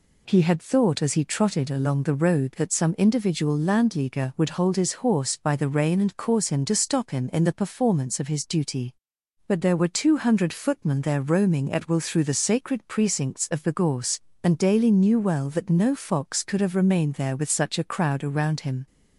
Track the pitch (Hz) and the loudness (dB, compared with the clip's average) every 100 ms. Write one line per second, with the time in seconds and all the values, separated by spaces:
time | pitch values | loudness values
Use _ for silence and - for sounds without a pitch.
0 | _ _ - 190 165 170 - 269 220 147 | _ _ 2 4 4 0 0 2 2 2
1 | 151 160 147 - 208 170 131 135 139 139 | 0 0 -2 -2 0 0 -4 -2 0 0
2 | 139 139 170 165 131 - 151 - 165 175 | 0 0 2 2 -2 -4 -4 0 0 4
3 | 202 240 202 160 147 147 165 208 233 160 | 2 2 -2 -2 0 0 2 2 2 0
4 | 135 143 131 - 156 - 180 185 180 - | -4 -2 -4 -2 -2 0 0 0 -2 -2
5 | 254 165 131 - 151 147 143 147 156 180 | 0 0 -2 -4 -2 0 0 0 2 2
6 | 202 - - 226 - 143 139 214 - 269 | 0 -2 -2 0 0 -2 0 -2 0 -2
7 | - 131 127 160 170 - 202 - 247 165 | -2 -4 -2 2 0 0 -6 0 2 2
8 | 127 - 139 151 - 165 139 135 123 _ | -2 -6 -4 -4 -2 -4 -2 -6 -8 _
9 | _ _ _ _ - 185 185 175 175 - | _ _ _ _ -4 0 0 2 0 0
10 | 302 302 240 214 170 - - 285 160 139 | 2 2 2 2 0 -2 -4 -2 -2 -2
11 | 147 143 139 175 202 151 139 165 151 165 | 0 -2 0 2 2 2 0 -4 -2 -2
12 | - 170 147 139 - 233 - 262 - - | 0 -2 0 -2 0 -2 -2 -8 -4 -2
13 | 214 - 131 - - 156 170 151 170 127 | 0 0 -4 -4 -6 -2 -4 0 -2 0
14 | 127 - - _ 175 160 190 214 233 196 | -4 -6 -10 _ 0 2 2 4 4 4
15 | 196 233 202 151 139 160 170 170 226 277 | 4 2 2 -2 -2 -4 0 2 2 0
16 | - 170 170 - - 196 196 190 185 185 | -2 -4 -2 -8 -4 -2 0 2 2 2
17 | 151 143 135 135 151 - - - 160 - | 0 -2 -4 -2 -4 -2 -2 -2 -6 -2
18 | 156 139 143 147 151 156 139 131 139 _ | 0 0 -2 -2 -2 -2 -4 -6 -8 _
19 | _ | _